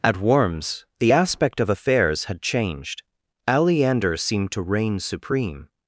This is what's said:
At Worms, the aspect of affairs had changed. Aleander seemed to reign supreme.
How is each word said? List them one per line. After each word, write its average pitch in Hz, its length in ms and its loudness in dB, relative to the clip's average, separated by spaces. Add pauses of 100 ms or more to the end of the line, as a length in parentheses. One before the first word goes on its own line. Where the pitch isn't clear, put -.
At 110 140 2
Worms, 98 680 0 (140)
the 117 140 4
aspect 160 480 2
of 107 100 0
affairs 98 560 0
had 87 160 -8
changed. 90 640 -4 (460)
Aleander 131 680 2
seemed 98 360 -2
to 101 80 -4
reign 104 380 -2
supreme. 92 680 -6 (180)